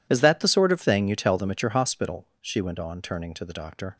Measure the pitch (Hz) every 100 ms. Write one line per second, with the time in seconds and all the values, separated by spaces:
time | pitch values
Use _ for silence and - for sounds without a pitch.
0 | _ 127 147 165 196 - 190 180 - 101
1 | 101 104 107 92 95 95 120 123 127 -
2 | 90 87 _ _ - 110 92 85 82 87
3 | - 87 85 85 87 85 78 - 95